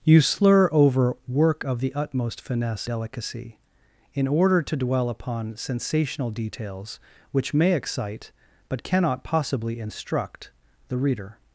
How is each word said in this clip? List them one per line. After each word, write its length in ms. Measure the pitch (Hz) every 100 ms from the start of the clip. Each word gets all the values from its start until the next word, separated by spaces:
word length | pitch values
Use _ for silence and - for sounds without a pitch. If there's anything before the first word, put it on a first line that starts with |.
You 160 | - 160
slur 480 | - - 196 196 185
over 440 | 156 143 131 123 - -
work 360 | 131 160 156
of 180 | 139 123
the 100 | 131
utmost 460 | 143 147 131 117 -
finesse 480 | - 120 117 107
delicacy, 720 | - 117 113 - - 113 113 - _ _ _ _ _
in 140 | 143 135
order 340 | 151 185 185
to 160 | 147 143
dwell 320 | 127 131 120
upon 480 | 117 - 117 110 113
sensational 720 | - 120 - 156 151 - 120
details 720 | 107 110 - 104 95 101 - _ - _
which 240 | 139 -
may 180 | 147 175
excite, 580 | 170 - - 104 110 - _ _ _ _
but 140 | 127
cannot 400 | - 185 170 127
possibly 560 | - 165 143 123 113 117
instruct, 720 | 107 - - 147 95 - - _ _ _ _
the 100 | 127
reader.' 400 | 139 110 98 - _